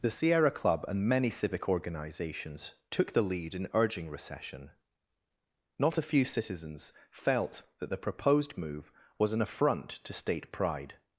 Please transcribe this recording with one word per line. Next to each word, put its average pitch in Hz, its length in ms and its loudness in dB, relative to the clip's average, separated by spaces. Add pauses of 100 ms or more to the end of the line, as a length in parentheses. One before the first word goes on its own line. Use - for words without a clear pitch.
The 117 80 2
Sierra 160 400 6
Club 82 380 2
and 98 200 0
many 127 220 4
civic 95 400 0
organizations 80 1040 -4 (160)
took - 220 0
the 120 100 4
lead 90 320 -2
in 92 180 -4
urging 104 380 0
recession. 71 640 -8 (1040)
Not 160 220 2
a 156 100 -2
few 139 160 4
citizens 80 720 -2 (160)
felt - 540 0 (160)
that 73 100 -6
the 95 80 -2
proposed 143 580 0
move 76 360 -8 (260)
was 107 160 4
an 113 80 2
affront 113 480 0 (140)
to - 100 -4
state - 380 -2
pride. 76 420 -2 (240)